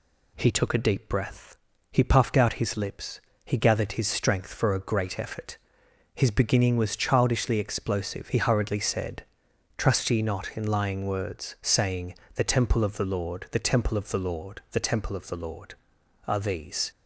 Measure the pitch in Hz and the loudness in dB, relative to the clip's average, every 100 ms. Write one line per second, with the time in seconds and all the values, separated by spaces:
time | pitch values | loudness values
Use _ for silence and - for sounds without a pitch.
0 | _ _ _ - 120 - - 120 117 98 | _ _ _ 0 0 2 0 2 2 0
1 | - 98 95 - - - _ _ _ - | -2 -4 -4 -12 -20 -20 _ _ _ 0
2 | 123 139 - 135 117 - 110 - 101 - | 6 6 6 4 4 2 -4 -2 -4 -6
3 | - - _ _ - 117 117 110 104 - | -14 -14 _ _ -4 4 4 4 0 -2
4 | 107 - - 98 90 - 110 95 - 101 | -4 0 0 0 -4 -2 0 0 0 -2
5 | 92 - 117 - - - _ _ _ _ | -2 -6 -8 -10 -14 -20 _ _ _ _
6 | _ - 127 104 117 123 123 120 107 - | _ 0 2 4 4 4 4 4 0 -2
7 | - 127 123 117 - 110 101 - - 104 | 2 4 4 0 0 -2 -2 -6 -2 -2
8 | 95 - - 117 127 107 104 104 - - | -2 -10 -2 0 2 2 0 -2 -2 -4
9 | 87 90 - _ _ _ _ - 135 - | -6 -10 -16 _ _ _ _ 0 2 2
10 | - 110 110 95 90 - 107 104 101 95 | 0 0 0 -4 -6 -6 -2 0 0 -2
11 | 98 95 92 92 - - - - 98 92 | -4 -4 -4 -8 -12 -8 -2 0 0 -2
12 | 90 - - - 110 135 120 117 104 - | -6 -12 -10 -4 0 2 4 2 2 -2
13 | 95 95 85 90 - 117 - 127 101 107 | -2 -2 -2 -6 -4 -4 2 2 2 -2
14 | - 101 90 85 95 101 _ 113 - 113 | -2 -2 -2 -4 -8 -14 _ -4 0 -2
15 | - 98 - 87 82 82 - - _ _ | -2 -6 -8 -8 -6 -8 -14 -20 _ _
16 | _ _ - 107 101 87 73 - - _ | _ _ -4 -2 -2 -4 -6 -6 -8 _